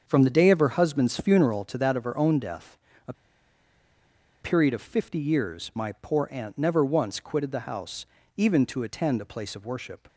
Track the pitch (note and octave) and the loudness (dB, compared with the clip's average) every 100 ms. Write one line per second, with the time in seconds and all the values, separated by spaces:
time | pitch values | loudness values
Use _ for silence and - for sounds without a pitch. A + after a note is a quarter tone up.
0 | _ C#3 C3 C#3+ F#3 F3+ C#3 - F3 C#3+ | _ 4 6 6 6 6 2 2 0 2
1 | A#2+ - - G3 C3+ G#2 G2+ B2 C3 B2+ | 0 0 2 4 4 0 -6 -2 -2 -2
2 | A#2 B2+ D3+ D3+ G#2+ E2 - _ _ _ | -4 0 2 2 -2 -10 -14 _ _ _
3 | - - _ _ _ _ _ _ _ _ | -18 -18 _ _ _ _ _ _ _ _
4 | _ _ _ _ - F3 D3 A2+ - A#3 | _ _ _ _ -2 2 2 0 -4 -4
5 | - E3 C#3+ D#3 G2 E2 - A2+ A2 G2+ | -4 -6 0 0 -2 -8 -10 -6 -6 -8
6 | - D3+ - C3 G#2+ A#2 D#3+ E3 C3+ D#3 | -2 -2 -2 -8 -10 -2 0 2 2 0
7 | A2 - - D3+ C#3 C3 A#2+ A2+ F2 - | -2 -8 -6 -6 -4 -8 -8 -10 -10 -14
8 | - _ _ - G#3+ E3 B2 C3 A2+ - | -16 _ _ -2 2 2 2 -2 -6 -4
9 | D#3+ A#2 G#2 A#2 G#2 G2+ G#2 B2+ - F2+ | -2 -2 -6 -12 -12 -12 -10 -10 -10 -18
10 | _ | _